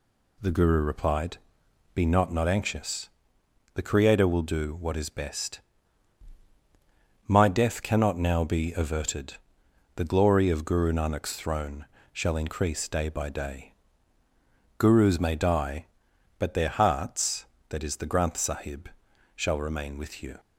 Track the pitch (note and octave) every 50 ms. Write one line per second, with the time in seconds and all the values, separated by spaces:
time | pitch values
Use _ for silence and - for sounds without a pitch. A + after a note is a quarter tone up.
0 | _ _ _ _ _ _ _ _ G2+ F#2+ E2 F2 F2 E2 E2 D#2 D2+ D2+ D2 -
1 | - E2 D2+ D2+ D#2+ F2 - - _ _ _ _ _ _ _ _ _ _ _ F#2+
2 | F2 D#2+ E2+ F#2 F2+ E2+ F2 E2 E2 E2+ F#2+ G#2 F#2+ - - D2 - - - -
3 | - _ _ _ _ _ _ _ _ _ _ _ _ _ _ - - - - G#2
4 | G#2 G#2+ A2 G2 G2 F2+ E2+ E2+ D#2+ D#2 D#2+ D#2 D#2 D2+ D2+ F2 E2 E2 D#2+ D#2+
5 | D2+ - _ - D2 D2 - - - - - - _ _ _ _ _ _ _ _
6 | _ _ _ _ - - - - - _ _ _ _ _ _ _ _ _ _ _
7 | _ _ _ _ _ - G2 G2+ G#2 G#2 F2+ G#2 A#2+ A#2 - - - - A2 G#2+
8 | A2 G#2 F2 F2 F2 F2 E2+ E2+ E2 D2+ F2 E2 D#2+ E2+ - - E2 C#2+ D#2+ D#2
9 | D2+ - - D2+ C2+ - - - _ _ _ _ _ _ _ _ _ _ _ -
10 | F2 D#2 F#2+ F#2+ G2+ G#2 G2 G2 F#2+ F#2 E2 D2+ D#2 - F2 F2 E2+ E2 D#2+ D#2+
11 | D#2 D#2 D2+ C#2+ - - - - - E2 D#2 D2+ D2+ D2 C#2+ D2 D2 _ _ _
12 | _ _ _ - - F2 D#2+ D#2+ D#2 D#2 - - G2 E2+ D#2 - - - - D#2+
13 | D#2 D#2 D2+ D2 C#2+ C#2+ C#2 C#2+ C#2+ C#2 C2+ C2 - - _ _ _ _ _ _
14 | _ _ _ _ _ _ _ _ _ _ _ _ _ _ _ _ - A2 A2+ A2+
15 | G#2+ G2+ F2 D#2+ F2 E2 D#2+ D#2 F2+ F2 E2+ D#2 C#2+ C#2 C#2 D#2 - _ _ _
16 | _ _ _ _ _ _ _ _ - F2+ - F2 E2 D2+ - - G#2+ G2 C#2+ C2+
17 | E2+ - _ - - - - - - _ _ _ _ _ - D#2 D2+ D2 - -
18 | D2+ D2+ - F2+ F2 E2 - - - - D2+ - - D2+ C#2+ C#2 - - - _
19 | _ _ _ _ _ _ _ - - - D#2+ D2 D2 D#2 D#2 D2+ D2 C#2+ C#2 C#2+
20 | D2+ - - - - C2 B1 - _ _ _